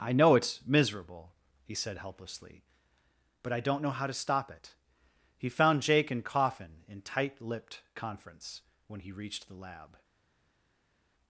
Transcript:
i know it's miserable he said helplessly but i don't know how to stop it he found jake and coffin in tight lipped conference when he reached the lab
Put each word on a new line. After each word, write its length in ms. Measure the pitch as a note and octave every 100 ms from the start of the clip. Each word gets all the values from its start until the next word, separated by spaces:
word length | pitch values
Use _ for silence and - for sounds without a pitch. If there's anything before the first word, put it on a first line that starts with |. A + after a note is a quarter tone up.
i 100 | A2
know 200 | B2+ D#3+
it's 320 | B2+ - -
miserable 680 | - D3 A#2 G2+ E2+ F2 E2 _ _ _
he 120 | -
said 240 | G#2 A2 F#2
helplessly 680 | F#2+ F#2 F#2 - F2+ F2 _ _ _ _ _ _ _ _
but 100 | B2+
i 80 | A#2+
don't 220 | C#3 C#3+
know 80 | D3
how 160 | B2 C3+
to 80 |
stop 360 | B2 - C#3 -
it 240 | E2 - _ _ _ _ _ _ _
he 140 | B2+
found 320 | - D#3+ D3+
jake 280 | B2 D3+ D3+
and 140 | B2
coffin 640 | - C#3 C3 - E2+ D#2+ -
in 140 | G2+
tight 400 | - - C#3 C#3
lipped 400 | A2+ A#2 _ - _ -
conference 640 | A2+ G2+ - E2 - - _ _ _
when 140 | G#2
he 100 | F2+
reached 360 | F#2+ G#2 - -
the 60 |
lab 440 | F#2+ F#2 E2+ D#2 - _ _ _ _ _ _ _ _ _ _ _ _